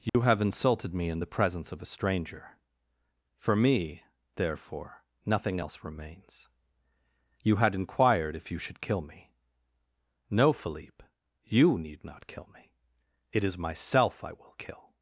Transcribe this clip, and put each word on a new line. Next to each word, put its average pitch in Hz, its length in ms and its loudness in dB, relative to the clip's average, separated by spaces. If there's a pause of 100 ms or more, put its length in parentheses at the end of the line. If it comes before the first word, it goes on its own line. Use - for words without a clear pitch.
You - 180 2
have 113 200 4
insulted 104 540 0
me 85 140 0
in 82 100 -2
the 85 80 -2
presence 90 480 -2
of 80 80 -12
a - 40 -10
stranger; - 720 -4 (760)
for - 180 0
me, 104 500 2 (320)
therefore, 76 680 -6 (220)
nothing 101 340 0
else - 240 -8
remains. 78 680 -14 (920)
You 107 140 4
had 107 180 2
inquired 92 600 2
if - 160 -10
you 85 80 -6
should - 200 -12
kill 95 220 -2
me. - 320 -18 (960)
No, 127 220 6
Philippe, - 520 -10 (380)
you 123 380 4
need 78 240 -12
not - 240 -16
kill - 260 -16
me; - 200 -20 (580)
it 107 100 2
is 95 160 -2
myself 90 640 0
I 78 120 -12
will - 240 -20
kill!" - 440 -18